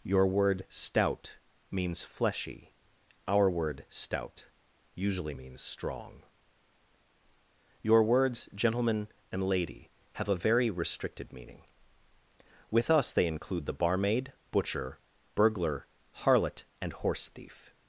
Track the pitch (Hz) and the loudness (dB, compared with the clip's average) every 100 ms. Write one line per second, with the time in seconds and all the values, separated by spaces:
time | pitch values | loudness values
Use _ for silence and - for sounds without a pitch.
0 | 98 95 95 98 98 95 - - - 113 | 2 4 4 4 2 0 -4 -4 0 2
1 | 95 - - - _ _ _ 95 90 82 | 2 -2 -10 -16 _ _ _ -4 -2 -4
2 | - - 113 - - 60 - _ _ _ | -8 -2 -2 -2 -10 -12 -18 _ _ _
3 | _ _ - 101 98 87 78 69 - - | _ _ 0 2 4 2 -2 -4 -8 -4
4 | - 71 58 - - _ _ _ _ - | -2 -4 -6 -16 -20 _ _ _ _ -4
5 | 101 92 78 67 65 127 - - 160 127 | -4 -2 -4 -8 -10 -8 -8 -6 -6 -6
6 | 107 104 - _ _ _ _ _ _ _ | -10 -18 -20 _ _ _ _ _ _ _
7 | _ _ _ _ _ _ _ _ 107 113 | _ _ _ _ _ _ _ _ 4 6
8 | 110 123 131 120 - 107 113 117 117 107 | 6 4 2 -2 -8 -2 0 2 0 0
9 | 104 _ _ 95 95 95 85 58 - _ | -4 _ _ -4 0 0 -2 -8 -18 _
10 | _ - 90 90 107 117 123 90 80 - | _ -6 -2 0 2 2 0 0 -2 -2
11 | 90 - 69 64 58 - - _ - _ | -6 -8 -12 -12 -14 -18 -20 _ -20 _
12 | _ _ _ _ - - _ 113 117 160 | _ _ _ _ -20 -20 _ 0 4 2
13 | - - 85 78 - 87 76 71 85 92 | 4 2 2 0 -4 -4 -4 -2 0 2
14 | 98 117 135 _ _ 104 - 73 65 - | 0 0 -4 _ _ 0 0 -4 -6 -10
15 | _ _ _ - 107 104 82 69 - _ | _ _ _ 2 2 4 -2 -2 -8 _
16 | _ - - 127 80 - - _ 90 - | _ -4 4 4 2 -4 -14 _ -8 -2
17 | 98 85 - - - - - _ | -2 -2 -4 -8 -18 -20 -20 _